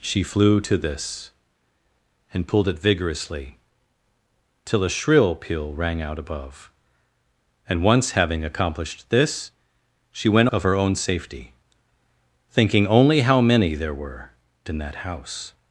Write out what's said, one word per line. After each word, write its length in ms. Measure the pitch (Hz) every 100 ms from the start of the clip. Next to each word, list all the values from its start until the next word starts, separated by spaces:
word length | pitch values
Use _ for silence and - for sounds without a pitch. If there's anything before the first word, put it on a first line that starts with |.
She 200 | - 101
flew 380 | 87 104 104 104
to 160 | - 95
this, 520 | 78 69 - - - _ _ _ _ _ _ _ _ _ _
and 140 | 95 85
pulled 200 | 107 95
it 120 | 78
vigorously 800 | 104 92 90 76 - 76 69 _ _ _ _ _ _ _ _ _ _ _
till 180 | - 110
a 60 | 92
shrill 460 | - - 151 101
peal 380 | 80 - 80 76
rang 280 | 73 85 82
out 160 | 78 76
above; 540 | 71 76 67 - - _ _ _ _ _ _ _ _ _ -
and 140 | 87
once 280 | 95 123 127
having 320 | 101 85 80
accomplished 680 | 78 - 87 80 78 - _
this, 400 | 117 156 - - _ _ _ _ _ _
she 160 | - 113
went 220 | 110 123
of 120 | 107
her 120 | 92
own 200 | 95 98
safety, 580 | 95 - 90 - - - _ _ _ _ _ _ _ _ _ _
thinking 380 | - 107 107 98
only 340 | 113 135 156
how 200 | 123 131
many 340 | 120 120 90
there 200 | 76 78
were 360 | 71 71 65 - _ _ _ -
in 100 | 78
that 280 | 73 - 92
house. 460 | 80 - - - _ _